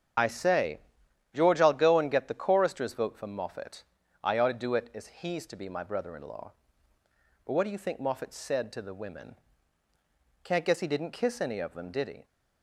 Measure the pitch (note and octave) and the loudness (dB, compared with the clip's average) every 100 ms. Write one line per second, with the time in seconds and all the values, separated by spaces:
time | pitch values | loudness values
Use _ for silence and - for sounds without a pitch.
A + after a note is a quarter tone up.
0 | _ - A#2 - F3+ F3 F2 D2+ _ _ | _ 0 0 0 2 2 0 -6 _ _
1 | _ _ _ C3+ E3+ E3 D#3+ C#3 D#3+ E3 | _ _ _ 4 6 8 6 8 6 6
2 | D3 C3+ - A#2+ - F#3+ F#3 - B2 - | 4 0 0 -4 2 4 4 0 -6 -2
3 | A2 - G#2 G2+ F2+ - - - _ _ | -2 -2 -8 -6 -6 -8 -14 -16 _ _
4 | _ _ - A2+ B2 B2 B2 A#2+ A#2 A2 | _ _ 0 2 2 2 0 -2 -2 -16
5 | - - F3 E3+ - F#2+ F#2+ F2 F2+ G2+ | -16 -10 -8 -8 -10 -12 -10 -8 -6 -6
6 | F2+ D#2 C#2+ G#1+ G#2 _ _ _ _ _ | -6 -14 -12 -14 -14 _ _ _ _ _
7 | _ _ _ _ - C#3+ G3+ G3+ - - | _ _ _ _ -2 0 0 -4 -8 -4
8 | C3+ B2+ - - - C3+ A#2 B2 G2 F#2+ | -4 -4 -8 -12 -4 -4 -4 -10 -12 -10
9 | G#2 D2+ - - _ _ _ _ _ _ | -12 -12 -16 -20 _ _ _ _ _ _
10 | _ _ _ _ - F3 F3 E3+ E3 D3 | _ _ _ _ -2 0 2 0 2 -2
11 | E3 - A#3+ A#3 D#3 G#2 E2+ E2+ F2+ B2+ | -2 -2 -2 -2 -4 -4 -6 -8 -6 -4
12 | C3+ - - _ _ _ | -6 -10 -20 _ _ _